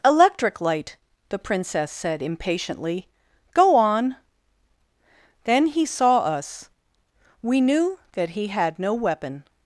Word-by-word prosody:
"Electric 300 - +5
light," 165 -3 -3 0.3
the 200 - -4
princess 185 -7 -3
said 160 -3 -5
impatiently. 170 +2 -5 0.5
"Go 365 +2 +7
on." 230 +4 +3 1.3
"Then 255 +7 +4
he 320 +1 0
saw 250 -4 +3
us. 150 -2 -5 0.7
We 255 +3 +2
knew 325 +8 +2
that 175 -3 -3
he 210 +4 -5
had 175 -5 -2
no 200 +4 -1
weapon. 155 - -4
210 Hz, 120 wpm, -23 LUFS, 165-260 Hz, 1.3 s, Go